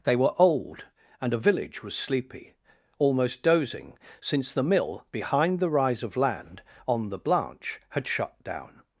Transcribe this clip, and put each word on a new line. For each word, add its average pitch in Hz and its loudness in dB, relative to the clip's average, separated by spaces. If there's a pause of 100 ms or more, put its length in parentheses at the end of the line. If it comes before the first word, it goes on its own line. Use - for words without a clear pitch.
They 123 4
were 127 2
old, 165 2 (340)
and 123 0
a 120 0
village 113 0
was 104 -10
sleepy, - -6 (420)
almost 131 2
dozing, 165 0 (220)
since 139 -2
the 131 0
mill, 143 0
behind 156 0
the 175 0
rise 135 2
of 110 -6
land, 123 -2 (260)
on 117 -2
the 98 -8
Blanche 139 -4 (100)
had 139 -4
shut - -6
down. 80 -10 (180)